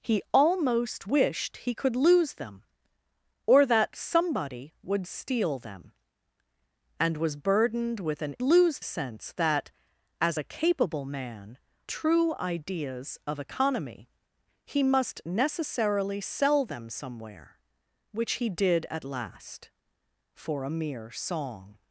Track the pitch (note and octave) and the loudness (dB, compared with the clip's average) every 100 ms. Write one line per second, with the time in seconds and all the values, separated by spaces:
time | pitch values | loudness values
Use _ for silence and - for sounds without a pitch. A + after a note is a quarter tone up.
0 | - G#3+ - C4 D4+ F#4+ C#4+ A#3 A#3+ - | 2 0 4 4 4 4 2 0 -2 -8
1 | F#3+ D4 F3 - - - - A#3 C4+ A#3+ | 0 2 2 0 -8 -6 -6 -2 -2 2
2 | D4+ F4+ D#4 - A#2 G2 _ _ _ _ | 6 6 4 -6 -12 -12 _ _ _ _
3 | _ _ _ _ - C4+ B3+ A3+ G#3+ - | _ _ _ _ 6 6 8 4 2 -4
4 | - E4 F4+ A3+ C#3+ B2 C#3 _ F#3+ G3+ | 0 2 2 -2 -2 -6 -12 _ -2 -2
5 | F#3 - - B3 F3+ C3+ A2+ G2 - _ | -2 -12 -4 0 0 -2 -6 -12 -14 _
6 | _ _ _ _ _ _ _ _ _ _ | _ _ _ _ _ _ _ _ _ _
7 | E3 D3+ D#3+ D3 G3 G3+ A#3 A#3 A#3 A3+ | 0 2 -2 0 0 2 2 0 -4 -2
8 | E3 D3+ D3 - B3+ F4 F4 - - - | -4 -2 -6 -2 4 6 6 0 -8 -6
9 | C3 A2 - - E3 D3 - _ _ _ | -6 -8 -12 -2 2 2 -2 _ _ _
10 | _ _ E3+ D#3 C#3+ - E4+ E4+ F#3+ D3 | _ _ 0 0 -6 -2 0 2 0 0
11 | C#3 C#3 B2 A2 G2+ B2 _ _ - - | -4 -6 -6 -8 -12 -16 _ _ -12 -2
12 | D#4 E4 E4 - F3+ E3+ D3+ F3+ C#3 B2+ | 2 2 2 0 -2 -4 -4 -4 -4 -6
13 | C#3 - - D3 C#3 - C4+ B3 C#3 G#2 | -10 -8 -6 -6 -8 0 2 2 -4 -10
14 | A#2+ _ _ _ _ _ - C#4+ C4 C4 | -20 _ _ _ _ _ -4 2 4 4
15 | B3 - E3 F#3 C#4+ - D#4 - G#3+ G3+ | 0 -6 -4 0 0 -2 -4 0 0 2
16 | G3 G3+ - - C#4 D4 A#3 C3 A2+ - | 0 -4 -8 0 2 4 2 -6 -8 -10
17 | C3 A#2 A2 F#2 D2+ _ _ _ _ _ | -8 -8 -10 -12 -18 _ _ _ _ _
18 | _ G#3 A#3 - A#3 F3 F#3+ E3+ - D#3+ | _ -4 -4 -2 -4 2 2 2 0 -8
19 | C#3 C3 A#2 - - - - _ _ _ | -6 -6 -6 -10 -18 -18 -20 _ _ _
20 | _ _ _ - - C#3+ C3+ D#3+ D#3 B2+ | _ _ _ -12 -6 -4 -2 -4 -4 -6
21 | A2+ - - E3 C#3 G2+ F#2+ G#2 _ | -10 -12 -6 -6 -6 -8 -14 -20 _